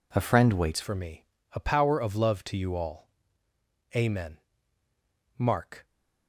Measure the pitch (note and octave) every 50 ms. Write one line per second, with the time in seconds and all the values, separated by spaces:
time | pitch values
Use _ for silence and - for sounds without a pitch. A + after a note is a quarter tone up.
0 | _ _ - G2+ - - - A#2+ A#2+ A#2+ G#2 F2+ E2+ D#2 D#2 - - - G#2 F#2
1 | F2+ E2 D#2+ - _ _ _ _ _ _ - G#2+ - - D3 D3 D3 C#3+ D3 D3
2 | A#2+ G#2 G2 G#2+ A2 A2+ G#2+ F#2 - - - G2 F#2 F#2 F2+ F2 E2+ D#2+ D#2 -
3 | _ _ _ _ _ _ _ _ _ _ _ _ _ _ _ _ _ _ - A#2+
4 | A#2+ A2+ G#2 F#2+ F2 D#2 D#2 _ _ _ _ _ _ _ _ _ _ _ _ _
5 | _ _ _ _ _ _ _ - B2 B2 G#2+ F2 - _ - - - _ _ _
6 | _ _ _ _ _